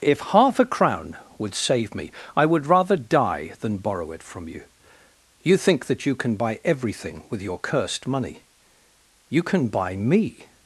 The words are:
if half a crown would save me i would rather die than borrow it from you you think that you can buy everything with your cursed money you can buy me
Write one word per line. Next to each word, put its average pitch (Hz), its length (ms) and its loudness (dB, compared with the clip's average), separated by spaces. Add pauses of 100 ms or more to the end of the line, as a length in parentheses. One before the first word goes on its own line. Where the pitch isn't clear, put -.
if 143 180 2
half 240 400 4
a 254 60 6
crown 87 500 0 (220)
would 107 160 -4
save 120 400 -2
me 78 180 -8 (240)
i 147 120 4
would 160 180 2
rather 185 300 4
die 104 640 0
than 107 180 -2
borrow 92 340 -4
it 80 120 -14
from 85 240 -12
you - 160 -12 (800)
you 180 140 6
think 175 280 2
that - 220 -2
you 135 80 2
can 117 220 -2
buy 110 260 -2
everything 104 680 -4
with 104 120 -6
your 92 180 -6
cursed - 480 -4
money 127 340 -6 (880)
you 156 140 0
can 165 240 0
buy 95 280 -2
me 135 520 0 (180)